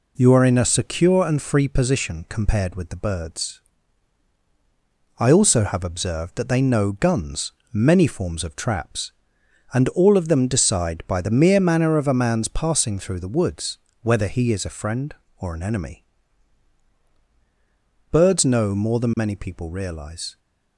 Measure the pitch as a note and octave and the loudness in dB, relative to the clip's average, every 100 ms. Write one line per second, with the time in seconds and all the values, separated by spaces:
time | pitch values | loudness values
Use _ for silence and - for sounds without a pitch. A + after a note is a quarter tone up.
0 | _ - B2 B2+ B2+ B2 A#2 - - - | _ 4 6 8 6 4 2 0 -2 0
1 | E3+ F#3 E3 D3 - D3 C#3 - B2 C3+ | 2 4 2 -2 0 0 0 0 0 0
2 | - E2 E2 - G#2 A2 F#2 F#2 F2 F2+ | -2 -10 -8 -2 2 2 -2 -6 -12 -6
3 | G#2+ F#2 D#2+ - - - _ _ _ _ | -6 -6 -8 -10 -12 -12 _ _ _ _
4 | _ _ _ _ _ _ _ _ _ _ | _ _ _ _ _ _ _ _ _ _
5 | _ _ A2+ F3+ G#3 B2 G2+ F#2 E2 E2 | _ _ 4 6 6 2 0 -2 -6 -6
6 | F#2 D#2+ E2 - A#2+ B2+ C3+ A#2 G2+ G2+ | -6 -4 -6 -6 -2 0 2 2 0 0
7 | F3 D#3 D2 C#2+ - _ _ G#2 B2 F#3 | 0 0 -4 -10 -10 _ _ 0 4 4
8 | D#3+ - F#2 E2 E2 - - G2 - - | 2 -2 -8 -6 -10 -6 -4 -4 -6 -12
9 | - _ _ _ _ _ _ B2 C3 - | -12 _ _ _ _ _ _ 0 0 4
10 | F#3+ G3 D#3+ D3 B2+ B2+ - F#2+ E2+ E2 | 4 4 2 0 2 0 0 0 -4 -6
11 | - F#2 F#2 A#2 E3+ G3 F3+ E3 D#3+ D#3 | -4 -4 0 4 4 4 2 0 2 0
12 | C#3 B2+ A#2+ A2+ A2+ - D#3+ D3 - G2 | 0 0 0 -2 -4 -4 -2 -2 -2 -6
13 | - F#2 F#2 C#3 D3+ D#2 - - _ _ | -6 -8 -4 -2 -2 -4 -12 -12 _ _
14 | A2 A#2 G#2 - A#2+ G2+ E2 - G#2+ A#2 | 0 0 0 0 0 -2 -6 -6 -4 -4
15 | D3 - _ _ F#2 E2 F#2 A2+ C#2 - | -6 -12 _ _ -10 -6 -6 -6 -6 -14
16 | _ _ _ _ _ _ _ _ _ _ | _ _ _ _ _ _ _ _ _ _
17 | _ _ _ _ _ _ _ _ _ _ | _ _ _ _ _ _ _ _ _ _
18 | _ D3+ F#3 F#3 C3+ A#2+ G#2 G2+ A2 A#2 | _ 4 4 4 2 2 0 -2 -2 0
19 | A#2+ A2+ G#2+ G2 G2 E2+ E2 F2+ F#2 D#2+ | 0 -2 -4 -6 -10 -10 -10 -8 -8 -10
20 | D2 E2+ - _ _ _ _ | -14 -14 -14 _ _ _ _